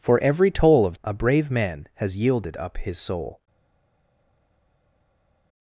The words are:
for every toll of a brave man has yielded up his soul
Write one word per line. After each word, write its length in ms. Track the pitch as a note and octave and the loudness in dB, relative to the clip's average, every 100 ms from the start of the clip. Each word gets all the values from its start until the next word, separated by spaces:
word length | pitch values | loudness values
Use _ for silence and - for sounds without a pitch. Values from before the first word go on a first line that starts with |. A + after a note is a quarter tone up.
for 180 | - A#2+ | 2 2
every 300 | C3+ D#3 G3 | 2 2 0
toll 380 | - E3 D3 G2 | 4 6 6 4
of 100 | E2+ | -2
a 120 | G#2+ | -8
brave 340 | G2+ A#2 D3 D3 | -2 2 2 0
man 400 | A#2+ G2 D2+ D2 | -2 -2 -6 -14
has 200 | _ G#2 | _ -6
yielded 440 | F#2+ A#2+ B2 F2 D2 | -2 0 0 -4 -10
up 180 | E2+ - | -8 -6
his 220 | G2+ E2+ | -8 -8
soul 420 | - F2+ C2+ - _ _ _ _ _ _ _ _ _ _ _ _ _ _ _ _ _ _ _ _ _ _ | -6 -6 -8 -12 _ _ _ _ _ _ _ _ _ _ _ _ _ _ _ _ _ _ _ _ _ _